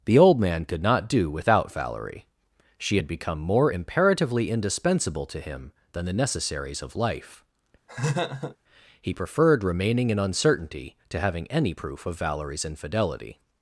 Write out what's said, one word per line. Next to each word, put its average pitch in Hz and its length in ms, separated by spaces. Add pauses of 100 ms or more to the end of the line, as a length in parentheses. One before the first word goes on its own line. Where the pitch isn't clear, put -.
The 107 120
old 170 220
man 85 260
could 82 160
not 107 280
do 98 200
without 80 420
Valerie. 57 540 (520)
She - 200
had 82 120
become 82 320
more 113 320
imperatively 120 840
indispensable 104 760
to - 120
him 71 320 (220)
than 87 120
the 90 80
necessaries 78 720
of 67 120
life; 104 480 (1600)
he 92 140
preferred 143 480
remaining 107 480
in 101 80
uncertainty 92 800 (140)
to 85 100
having 85 300
any 135 220
proof 76 360
of 85 120
Valerie's 76 460
infidelity. 78 760 (200)